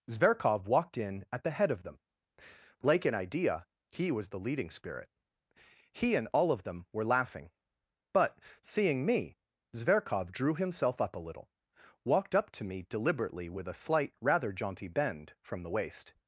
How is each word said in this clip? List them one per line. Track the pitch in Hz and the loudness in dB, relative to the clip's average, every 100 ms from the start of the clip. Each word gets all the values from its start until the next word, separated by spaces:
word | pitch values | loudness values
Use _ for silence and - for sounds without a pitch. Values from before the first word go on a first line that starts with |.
| - | -8
Zverkov | 113 185 226 127 107 98 | 4 4 6 2 2 4
walked | 131 170 123 | 2 2 -6
in | 101 98 - | -4 -6 -8
at | 127 | -4
the | 170 | -4
head | 143 196 | 0 0
of | 101 | 0
them; | 85 71 _ _ _ - - - - _ | -6 -16 _ _ _ -20 -20 -20 -20 _
like | 127 170 | 2 4
an | 156 | 2
idea | 110 92 180 156 82 - _ _ | 0 -4 0 0 -2 -8 _ _
he | - 180 | -4 -2
was | 113 104 | -2 -4
the | 98 | -6
leading | 104 147 87 | -4 -4 -6
spirit. | - 90 65 - _ _ _ _ _ - - _ | -8 -10 -10 -12 _ _ _ _ _ -20 -20 _
He | - 240 | -2 0
and | 180 113 | 2 2
all | 143 170 | 2 2
of | 120 | 0
them | - 87 87 | -2 -8 -6
were | 107 | -4
laughing; | 110 123 127 87 73 _ _ _ _ _ _ | 2 2 2 -8 -16 _ _ _ _ _ _
but, | 196 160 _ - - | 2 2 _ -20 -18
seeing | - - 190 131 | -4 0 2 2
me, | 160 226 87 - _ _ _ | 2 0 -2 -12 _ _ _
Zverkov | 117 117 208 - 101 90 | -4 2 2 2 -2 -2
drew | 90 139 | 0 0
himself | 160 185 175 127 131 | 0 -2 2 0 2
up | 104 | -2
a | 90 | -2
little, | 82 - - _ _ _ - _ | -10 -12 -16 _ _ _ -20 _
walked | 123 165 196 | 2 2 4
up | 190 214 | 2 2
to | - | -8
me | 101 95 90 | -6 -8 -6
deliberately | 110 127 139 107 90 87 | -2 0 0 -4 -4 -8
with | 92 90 | -6 -8
a | |
slight, | - - 160 143 _ | -8 0 0 0 _
rather | 123 165 117 | 2 2 0
jaunty | 95 104 92 92 | -4 -6 -6 -4
bend | 85 143 78 76 _ | -2 -2 -4 -14 _
from | - 95 | -10 -8
the | 82 | -2
waist. | 104 80 - - _ | -2 -2 -8 -16 _